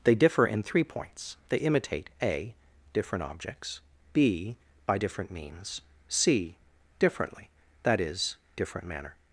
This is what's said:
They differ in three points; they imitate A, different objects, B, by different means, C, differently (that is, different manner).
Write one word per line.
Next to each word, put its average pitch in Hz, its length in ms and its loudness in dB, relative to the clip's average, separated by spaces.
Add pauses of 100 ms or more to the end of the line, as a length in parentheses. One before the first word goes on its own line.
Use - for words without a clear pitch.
They 117 120 8
differ 123 320 6
in 107 160 -2
three 165 200 2
points; - 540 -10 (120)
they 127 80 0
imitate 143 520 -2 (140)
A, 101 320 -4 (360)
different 98 320 -2
objects, - 580 -12 (320)
B, 113 440 2 (300)
by 98 100 2
different 98 360 -2
means, 80 500 -12 (260)
C, 95 500 2 (420)
differently - 500 0 (340)
(that 113 160 4
is, 87 380 -4 (180)
different 90 320 -6
manner). 76 300 -10 (160)